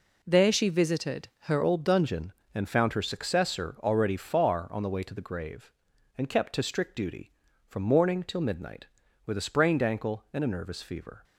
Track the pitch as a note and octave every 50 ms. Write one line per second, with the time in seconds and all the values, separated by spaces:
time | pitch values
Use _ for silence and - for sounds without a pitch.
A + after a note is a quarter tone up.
0 | _ _ _ _ _ F3 E3+ F3+ G3 G#3 G#3+ - A3 G3+ D#3+ F3 E3+ D#3 E3+ D#3
1 | - D3+ B2 - - - _ _ - - D#3 C#3+ D#3 E3 F3+ E3+ D3 F#3 F#3 F#3+
2 | E3 B2+ F#2 E2 D#2+ F2+ - _ _ _ - G#2+ G2+ - - A#2+ A#2 A2 - A2
3 | F#2+ - - - - - - F3 F#3 - - - F2 D#2+ - - - G#2 A2 A2
4 | A2 G2 F#2+ F2+ - - - E3 E3+ B2 F2+ E2+ F2+ - G#2+ G#2+ G#2 G2 F#2+ F#2
5 | F#2+ - G2 G2+ F#2+ - F#2 F2 D#2+ D#2 - B2 - - _ _ _ _ _ _
6 | _ _ _ - C3 C3+ - A#2 A2+ - - - B2 - - - F3+ - _ -
7 | G2+ E2+ - - - _ _ _ _ _ _ _ _ _ - G#2 F#2+ G#2+ C3+ D#3+
8 | F3 F3+ F3+ F#3 E3+ - - F3+ E3 A#2 F#2 D#2+ E2+ A#1 G1+ - - _ _ _
9 | _ _ _ _ _ - G#2 G2+ - - - C#3+ D#3 E3+ E3 C3+ B2 A2 A2 G#2
10 | - G#2+ G#2+ A2 _ _ - C#3+ D3+ B2 F#2+ F2+ E2+ F#2 G#2+ - - - F2+ D#2
11 | - - - - _ _ _